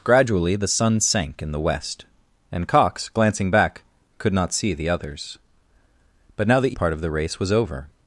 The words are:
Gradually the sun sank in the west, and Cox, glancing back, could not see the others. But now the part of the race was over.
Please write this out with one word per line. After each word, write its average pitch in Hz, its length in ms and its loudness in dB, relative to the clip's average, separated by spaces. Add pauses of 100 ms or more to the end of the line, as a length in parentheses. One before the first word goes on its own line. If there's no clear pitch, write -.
Gradually 110 520 4
the 101 120 -2
sun 110 320 2
sank 85 420 -2
in 78 100 -6
the 73 80 -4
west, - 460 -4 (480)
and 87 160 -6
Cox, 120 400 2
glancing 107 420 0
back, 92 320 2 (340)
could 104 160 -2
not 92 200 0
see 104 200 -2
the 78 160 -4
others. 78 500 -6 (1000)
But 107 100 0
now 127 140 4
the 131 160 -2
part 85 220 -2
of 78 80 -6
the 82 80 -4
race 78 300 -4
was 95 120 -2
over. 82 360 -2 (200)